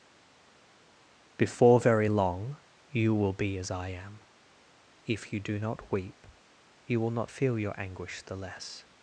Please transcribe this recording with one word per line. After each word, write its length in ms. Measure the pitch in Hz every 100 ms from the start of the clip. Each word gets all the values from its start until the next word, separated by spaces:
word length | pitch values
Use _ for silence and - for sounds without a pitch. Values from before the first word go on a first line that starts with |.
| _ - - - - - - - - - - - - -
Before 420 | 107 - 120 123
very 280 | 123 110 107
long 500 | 104 92 90 113 147 - - -
you 260 | 120 110
will 180 | 107 98
be 240 | 95 101 95
as 140 | 92
I 180 | 92 92
am; 300 | 90 98 104 - - - - - - - -
if 260 | - 107 -
you 80 | 107
do 200 | 101 104
not 300 | 107 120 -
weep, 380 | 101 95 - - - _ _ - _
you 140 | - 117
will 160 | 113
not 160 | 117 107
feel 300 | - 135 117
your 200 | 101 -
anguish 440 | 95 92 90 -
the 120 | -
less." 500 | 95 92 - - - - -